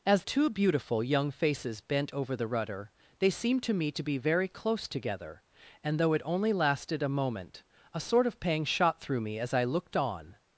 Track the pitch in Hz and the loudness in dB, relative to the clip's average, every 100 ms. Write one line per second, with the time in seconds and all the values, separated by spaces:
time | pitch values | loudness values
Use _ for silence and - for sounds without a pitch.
0 | - 202 - 269 302 196 196 147 - 113 | 4 2 2 0 2 2 2 2 0 0
1 | 123 143 143 - 156 143 120 107 - 143 | 2 2 0 0 0 0 -4 -8 -2 -2
2 | 143 143 131 123 110 117 107 98 104 _ | -2 -4 -4 -2 0 0 -2 -6 -10 _
3 | _ _ 190 - 233 254 240 196 151 143 | _ _ 0 2 0 0 0 0 0 -4
4 | 147 139 139 170 185 - 226 226 - 135 | -4 -2 2 0 0 -4 -2 -2 -4 -6
5 | 110 98 80 80 _ _ - - 156 151 | -4 -6 -8 -14 _ _ -20 -8 -4 2
6 | 165 156 147 180 214 196 147 143 - 151 | 2 2 0 0 0 2 2 0 -2 -2
7 | 139 139 135 104 85 - _ _ - 165 | 0 0 -2 -4 -10 -18 _ _ -12 -10
8 | - 233 247 - 180 156 151 - 170 - | 2 2 2 -2 -2 0 0 2 2 2
9 | - 127 107 107 120 127 123 165 - 180 | -2 -2 -2 -4 0 0 2 -2 -2 -2
10 | 131 90 78 95 _ | -2 -4 -10 -20 _